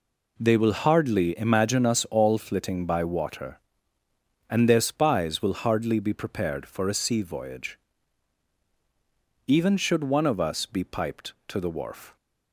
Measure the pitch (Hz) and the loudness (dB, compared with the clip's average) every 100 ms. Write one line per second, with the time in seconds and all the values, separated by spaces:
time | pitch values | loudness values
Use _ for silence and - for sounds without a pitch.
0 | _ _ _ _ 113 113 110 98 151 165 | _ _ _ _ 4 4 4 2 4 4
1 | 143 101 85 85 110 110 113 127 120 117 | 2 0 0 -2 2 2 2 2 2 0
2 | - 110 107 110 - 95 - 92 87 85 | 0 2 2 2 -2 -4 -4 -6 -2 -2
3 | 85 87 73 - 65 - _ _ _ _ | -2 -4 -6 -8 -14 -14 _ _ _ _
4 | _ _ _ _ _ 113 117 117 - - | _ _ _ _ _ 2 4 4 2 0
5 | 151 117 82 78 101 90 120 110 113 110 | 2 2 0 -2 -4 -2 0 0 0 0
6 | 104 101 107 - 87 71 - - 95 101 | 0 -4 -8 -6 -4 -6 -10 -6 -4 -4
7 | - 113 87 76 65 64 - - _ _ | -2 -2 -2 -8 -10 -12 -14 -14 _ _
8 | _ _ _ _ _ _ _ _ _ _ | _ _ _ _ _ _ _ _ _ _
9 | _ _ _ _ - 151 180 196 - 165 | _ _ _ _ 2 2 4 0 0 -2
10 | 139 139 156 98 80 - - 95 90 - | 0 0 2 0 -2 -4 -4 -4 -4 -4
11 | 78 - - _ - 104 87 80 60 - | -6 -6 -18 _ -10 -6 -4 -6 -10 -12
12 | - _ _ _ _ | -20 _ _ _ _